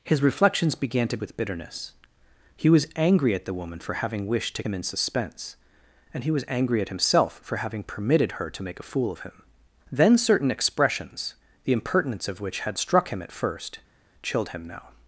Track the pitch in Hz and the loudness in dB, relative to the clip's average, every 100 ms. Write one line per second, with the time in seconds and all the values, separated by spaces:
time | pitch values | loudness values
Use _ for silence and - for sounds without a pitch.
0 | - 147 139 - 196 - 165 - 127 127 | 2 4 4 4 2 4 0 0 -2 0
1 | 120 113 104 - 107 85 - - - _ | 0 -4 -8 -4 -4 -4 -8 -14 -16 _
2 | _ _ _ _ _ _ 156 160 143 - | _ _ _ _ _ _ 6 6 4 0
3 | 160 190 135 95 - 90 85 82 - 90 | 4 6 4 0 -2 -6 -6 -8 -6 -4
4 | 110 107 98 117 - - 110 95 - - | -4 -4 -2 -2 -2 -6 -4 -4 -6 -6
5 | - 127 110 - - - _ _ _ _ | -4 -2 -4 -10 -16 -16 _ _ _ _
6 | _ 139 135 151 120 127 127 117 95 95 | _ -6 -2 -2 -2 -2 2 0 0 -4
7 | - 170 110 - - 107 110 107 - - | 2 4 2 -4 -8 -4 -4 -6 -8 -6
8 | 107 156 110 - 82 - 92 - - 135 | 2 2 2 -2 -8 -6 -10 -10 -6 -2
9 | 117 85 92 - _ _ _ _ _ 131 | -2 -4 -12 -16 _ _ _ _ _ 4
10 | 175 233 - 196 139 107 - - 139 - | 6 6 6 4 2 0 -2 2 0 0
11 | 80 - - - _ _ - 120 - 185 | -8 -12 -14 -14 _ _ 0 0 2 0
12 | 147 104 - 92 101 - - 98 - 185 | 0 -4 -6 -6 -6 -4 -6 -6 2 2
13 | - 101 - - 107 82 - - _ _ | 2 -8 -8 -4 -4 -4 -12 -16 _ _
14 | _ _ - 120 107 85 82 85 - - | _ _ -4 -2 -2 -8 -12 -14 -16 -20